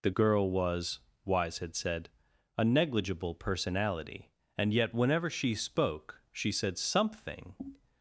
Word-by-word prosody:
The 100 - +3
girl 105 -1 +4
was, 90 -2 -1 0.2
Wise 90 -3 0
had 85 -2 -9
said, 85 0 -3 0.5
a 115 - +2
negligible 105 - +2
personality, 95 -2 -3 0.3
and 105 +1 +2
yet 115 0 +2
whenever 150 +8 +3
she 125 -5 0
spoke 75 -6 -2
she 105 - -2
said 95 -5 -1
something! 215 - -1
100 Hz, 125 wpm, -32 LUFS, 90-115 Hz, 0.5 s, girl